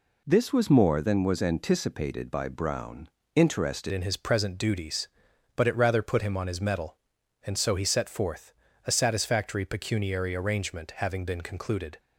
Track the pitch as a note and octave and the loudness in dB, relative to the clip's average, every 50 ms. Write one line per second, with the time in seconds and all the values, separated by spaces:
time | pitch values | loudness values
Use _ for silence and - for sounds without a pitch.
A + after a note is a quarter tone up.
0 | _ _ _ _ _ C#3 D#3 A3 B3 - - B3+ A3 - D3 B2+ G2+ E2 D2 D2+ | _ _ _ _ _ 4 4 4 4 4 2 2 6 8 8 8 8 8 4 2
1 | D2+ G#2+ G#2 G2 F#2 F#2+ F#2 E2 - F2 E2 D#2+ - - F3+ - - - - - | 2 2 2 4 4 2 2 2 2 0 0 0 2 0 0 0 0 -6 -4 -4
2 | D#2 C#2 - - B1+ B1+ - C#2+ C2+ C2+ B1+ - D#2+ D#2 C#2+ B1+ A1+ A1+ A#1+ C2+ | -6 -4 -4 -6 -6 -4 -4 -4 -4 -6 -4 -4 -2 -2 -2 -4 -8 -10 -12 -14
3 | D2 - _ _ _ _ _ D#3 E3 D#3 - G#2+ E2 C#2+ - - - - F#2+ F#2 | -16 -18 _ _ _ _ _ 4 4 4 2 0 0 0 -2 -4 -6 -4 -4 -4
4 | F2+ G2 F#2 - _ - A#2+ A2 G#2 G2 F2+ F#2 G#2+ A2 G#2 F2 D#2+ D#2 - - | -4 -4 -6 -6 _ 0 2 2 2 -2 -4 -2 -2 -2 0 -2 -4 -8 -8 -8
5 | - _ _ _ _ _ _ _ _ _ _ - - A#2+ - A#2 A#2+ A#2 A2+ A2+ | -8 _ _ _ _ _ _ _ _ _ _ 0 0 0 2 4 4 4 4 2
6 | G#2 - - A#2 G2+ G#2 G2 F#2+ F#2 F#2 F2+ F2 G2+ G#2 G2 F2+ D#2+ - _ _ | 0 0 0 0 0 0 -2 -2 -4 -4 -4 -2 -2 -2 -2 -2 -4 -10 _ _
7 | _ _ _ _ _ _ _ _ _ - G2 - - A#2 G2+ F2+ G2 - - B2 | _ _ _ _ _ _ _ _ _ -6 -4 -2 0 0 0 0 0 0 0 0
8 | A2+ - - - G#2 E2+ D#2+ - - - _ _ _ _ _ _ _ - - - | -2 -2 -4 -2 -2 -2 -2 -8 -16 -20 _ _ _ _ _ _ _ -2 0 2
9 | C3 A#2 A2 G#2 - - B2 A2 G2+ - - G#2 F#2+ - - G#2 - - A#2 G#2+ | 2 2 2 0 0 0 0 0 0 -2 -4 -6 -4 -4 -6 -8 -4 -2 -2 0
10 | G2+ F#2+ F#2+ F#2 F#2 F#2 F2+ F2+ F#2 G#2 G#2+ G#2 F#2 - - E2+ D#2+ - - - | 0 -2 -2 -2 -2 -2 -4 -2 -2 -2 -2 -2 -2 -4 -8 -10 -12 -12 -6 -4
11 | G#2 F#2+ F#2 F#2+ F2+ F#2 F2+ E2+ E2 - F#2+ F2+ - - A2 F#2+ F2 D#2 - - | -4 -4 -2 -4 -4 -4 -6 -6 -6 -10 -10 -8 -4 -2 -2 -2 -4 -8 -12 -18
12 | _ _ _ | _ _ _